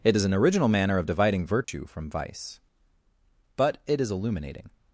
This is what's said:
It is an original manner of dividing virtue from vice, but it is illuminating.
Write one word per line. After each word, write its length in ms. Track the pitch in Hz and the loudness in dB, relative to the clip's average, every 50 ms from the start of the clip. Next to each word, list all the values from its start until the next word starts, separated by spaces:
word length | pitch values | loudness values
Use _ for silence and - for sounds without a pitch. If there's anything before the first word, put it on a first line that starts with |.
| - | 4
It 120 | 113 107 | 4 4
is 100 | 107 98 | 4 2
an 80 | 98 98 | 2 2
original 340 | 95 117 175 190 196 147 | 4 4 4 4 4 2
manner 300 | 113 107 101 95 98 98 | 4 4 2 2 2 2
of 80 | 92 85 | 0 0
dividing 420 | 87 85 80 104 107 101 92 85 | 0 0 2 2 2 2 0 -2
virtue 380 | 76 104 120 131 - - 69 - | -2 -2 -2 -2 -4 -10 -10 -12
from 260 | - - 82 78 78 | -10 -10 -10 -10 -8
vice, 500 | - 80 71 - - - - - - - _ _ _ _ _ _ _ _ _ _ _ _ _ _ _ _ _ _ _ - | -6 -8 -8 -8 -12 -16 -16 -16 -18 -20 _ _ _ _ _ _ _ _ _ _ _ _ _ _ _ _ _ _ _ 0
but 240 | 131 151 - - _ | 0 0 0 -6 _
it 140 | - 147 139 | -2 0 0
is 100 | 131 107 | 0 -2
illuminating. 600 | 101 92 101 117 107 80 71 69 69 - - - _ _ _ _ | -2 -2 -2 -4 -4 -4 -6 -10 -12 -14 -18 -20 _ _ _ _